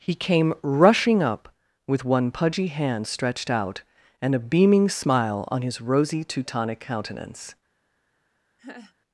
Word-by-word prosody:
He 180 - -4
came 160 -1 +1
rushing 190 +9 +5
up 120 -10 -3 0.4
with 135 -1 -1
one 125 -1 +1
pudgy 165 +7 -2
hand 135 -8 -4
stretched 125 +3 -4
out, 100 -5 -4 0.4
and 130 +2 -1
a 130 - +1
beaming 195 +11 +4
smile 115 - -1
on 130 - -3
his 125 -3 -6
rosy 145 +6 0
Teutonic 115 -6 -5
countenance. 110 -5 -10
135 Hz, 125 wpm, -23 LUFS, 120-165 Hz, 0.4 s, rushing